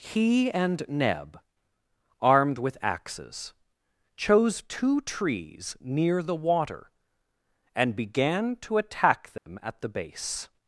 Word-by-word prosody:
He 235 +3 +3
and 180 -4 -1
Neb, 100 - -2 0.8
armed 140 +1 +6
with 130 +1 -4
axes, - - -6 0.6
chose 210 0 +4
two 275 +3 0
trees 90 - -5
near 165 +7 0
the 175 0 -3
water, 165 -1 -1 0.8
and 120 -2 +1
began 145 - 0
to 220 - -2
attack 215 0 +2
them - - -14
at - - -10
the - - -6
base. - - -6
160 Hz, 110 wpm, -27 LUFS, 130-215 Hz, 0.8 s, armed